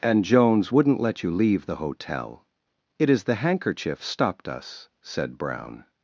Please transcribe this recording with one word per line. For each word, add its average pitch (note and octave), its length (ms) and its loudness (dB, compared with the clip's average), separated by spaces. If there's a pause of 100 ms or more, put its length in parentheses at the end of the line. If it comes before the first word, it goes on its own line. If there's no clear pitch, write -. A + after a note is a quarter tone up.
"And A2 220 4
Jones A2+ 480 4
wouldn't C#3+ 280 4
let A2+ 240 -4
you F2 80 -2
leave G2 340 2
the E2 100 -6
hotel?"" C2+ 680 -8 (520)
It D3 120 2
is B2+ 140 4
the A#2+ 120 0
handkerchief A2 680 -4
stopped - 440 -4
us," - 420 -14 (120)
said C2 360 -8
Brown. A#1 460 -8 (200)